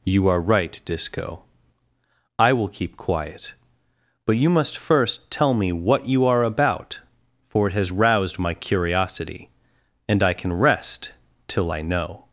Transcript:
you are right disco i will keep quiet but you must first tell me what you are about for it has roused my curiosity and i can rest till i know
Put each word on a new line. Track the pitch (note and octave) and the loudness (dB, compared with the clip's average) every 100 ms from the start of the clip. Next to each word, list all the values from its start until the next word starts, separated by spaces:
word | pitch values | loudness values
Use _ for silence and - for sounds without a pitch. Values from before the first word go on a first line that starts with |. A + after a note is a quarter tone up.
you | - G2 F#2+ | 0 2 2
are | F2 | 2
right | F2 G#2+ E2+ - | 2 2 0 -10
disco | - E2 - - - E2 _ _ _ _ _ _ _ _ _ - | -8 -4 -4 -6 -10 -12 _ _ _ _ _ _ _ _ _ 0
i | A2+ | 2
will | C3 G2+ | 2 -2
keep | - F2 | -4 -8
quiet | - - E2 D2+ - - - _ _ _ _ _ _ | -6 -4 -4 -4 -14 -20 -20 _ _ _ _ _ _
but | - A2+ | -2 2
you | D3+ | 4
must | F3 C#3+ - | 2 0 -6
first | - D3+ A#2 - _ | 0 2 2 -4 _
tell | - D3 | 0 2
me | A#2 F#2 | 2 0
what | E2+ F2+ C3+ A#2+ | 0 0 0 2
you | C3 | 2
are | B2+ A#2+ | 2 2
about | A#2 G#2+ C#3+ F2+ - - _ _ _ _ _ | 0 0 0 0 -10 -18 _ _ _ _ _
for | G#2+ G2+ | 0 2
it | |
has | G2 F#2 | 0 -2
roused | F#2 A2+ A2 F#2+ - | 2 4 4 0 -2
my | F2 | -4
curiosity | E2+ - F#2+ E2+ F2+ F#2 - E2 - - _ _ _ _ _ - | -4 -2 0 2 0 0 -4 -10 -12 -18 _ _ _ _ _ -2
and | G#2 | 2
i | F#2+ | 2
can | F2 F#2 | 0 -2
rest | F2 C#3 A2 - - - - _ _ - | 2 2 2 -4 -8 -10 -18 _ _ -6
till | - E2+ | -2 -2
i | D#2 | -4
know | D#2+ F2 D#2 - _ | -2 -2 -4 -10 _